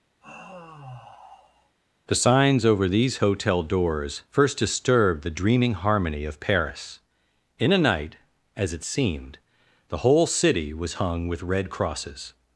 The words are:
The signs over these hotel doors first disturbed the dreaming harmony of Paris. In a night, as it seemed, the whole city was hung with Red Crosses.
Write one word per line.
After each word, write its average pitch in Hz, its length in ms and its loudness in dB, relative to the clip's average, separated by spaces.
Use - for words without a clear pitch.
The 107 60 2
signs 131 500 4
over 98 220 4
these 117 300 2
hotel 98 480 0
doors 78 680 -2
first 139 280 2
disturbed 101 680 2
the 82 140 -6
dreaming 120 340 2
harmony 87 520 -2
of 76 140 -8
Paris. - 640 -2
In 135 140 2
a 196 60 2
night, 85 360 0
as 92 180 -2
it 82 120 -10
seemed, 82 540 -4
the 82 100 -6
whole 151 280 4
city 90 460 0
was 82 220 -6
hung 85 320 -2
with 85 160 -4
Red 92 260 -2
Crosses. - 640 -6